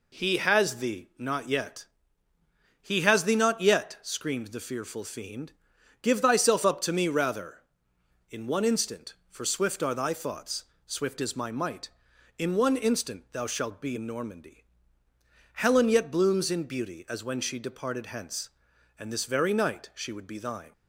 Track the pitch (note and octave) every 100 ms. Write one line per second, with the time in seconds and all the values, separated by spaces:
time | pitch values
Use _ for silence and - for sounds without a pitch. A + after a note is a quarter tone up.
0 | _ - F#3 F3+ F3+ G#3 F#3 A#2+ B2 G2
1 | - - B2 C#3 A#2+ C3+ G2+ - - _
2 | _ _ _ _ _ _ _ _ - G3
3 | F3+ A3 E3+ A3 A3+ A3+ F#3 F#3 - -
4 | - - D3+ C3 G#2+ A2+ - B2 G#2 A2+
5 | G2+ - G2 G#2+ D#3 _ _ _ _ _
6 | A3+ A3+ B3+ A#3 - G#3+ G3 - - F3
7 | F3 D3 C#3 A2 F2 - _ _ _ _
8 | _ _ _ A2+ A2+ E3+ A3 A3+ - F#2
9 | C#2+ - _ - B2 - G3 - C#3+ B2
10 | C#3 D#3+ C#3 F2+ - - - _ - -
11 | C#3 - B2 B2+ A#2 A#2 E3 G2 - _
12 | _ _ _ - E3+ F#3 C4 C4 A3 A#3
13 | - G2 _ B2+ A#2+ - A#2 G2 C#3+ A#2+
14 | A2+ A#2 A#2 F2+ D#2 _ _ _ _ _
15 | _ _ _ _ _ - A#3 B3+ A#3 A3+
16 | D#3 D#3 F#3+ F#3+ F3 F3 C#3 C3 G#2+ E2
17 | - A#2 A2+ C3 - B2+ B2 - C3 B2
18 | A#2 A#2+ F2 - - _ _ _ _ _
19 | A2 A2+ B2 C3 F3 G#3+ F#3+ G2+ - -
20 | - G#2 G2 G#2+ A#2+ G#2+ E2 _